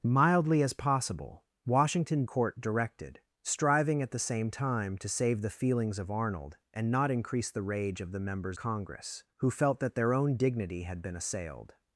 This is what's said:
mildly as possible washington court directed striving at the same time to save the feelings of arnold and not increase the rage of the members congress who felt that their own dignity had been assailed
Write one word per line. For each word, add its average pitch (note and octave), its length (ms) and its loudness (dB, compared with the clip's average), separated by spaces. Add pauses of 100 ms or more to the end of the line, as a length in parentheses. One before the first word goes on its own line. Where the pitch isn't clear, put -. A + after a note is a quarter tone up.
mildly D#3 600 6
as C3+ 100 0
possible A2+ 720 -2 (180)
washington C#3+ 640 2
court A#2+ 360 0
directed A2 640 -4 (200)
striving D3 600 2
at B2 80 -6
the A#2+ 80 -4
same A2+ 320 -2
time A2 460 -2
to - 100 -10
save A#2+ 340 0
the G#2+ 80 -2
feelings A#2 480 0
of G2 140 -6
arnold G2 460 -4 (160)
and A2+ 180 -2
not C3+ 180 2
increase A#2+ 400 -2
the G#2+ 140 -4
rage G2+ 380 -2
of F2+ 100 -6
the G2 80 -6
members F#2+ 400 -4
congress G#2 680 -6 (140)
who C3 140 2
felt C#3 280 0
that B2 140 -2
their A#2+ 200 2
own C#3 240 2
dignity G#2+ 460 0
had F2 200 -6
been F2+ 120 -6
assailed D#2+ 600 -8 (200)